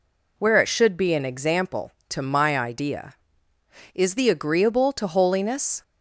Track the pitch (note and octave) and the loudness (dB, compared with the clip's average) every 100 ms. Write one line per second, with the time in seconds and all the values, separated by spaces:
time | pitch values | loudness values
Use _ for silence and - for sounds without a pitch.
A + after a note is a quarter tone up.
0 | _ _ _ _ G#3+ G#3+ G#2 - A3+ F3 | _ _ _ _ 4 4 2 2 2 2
1 | F#3 D#3 C3+ B2+ D3 F3 F#3 A2+ - _ | 0 0 -2 -4 0 0 -2 -6 -8 _
2 | _ - C3+ C#3+ D3+ C#3 A#2+ A#2+ C#3+ A#2 | _ -6 -2 2 2 0 -4 -4 -4 -4
3 | - _ _ _ _ _ _ - - - | -10 _ _ _ _ _ _ -20 -16 -2
4 | F#3 F#3+ B3+ D#3+ D3+ E3 G#3+ A#3 C4+ C4+ | -2 2 0 0 0 2 2 2 0 -2
5 | G3+ F3+ F3+ F#3+ G3+ C#4 - - _ _ | -2 2 2 2 -2 -4 -6 -8 _ _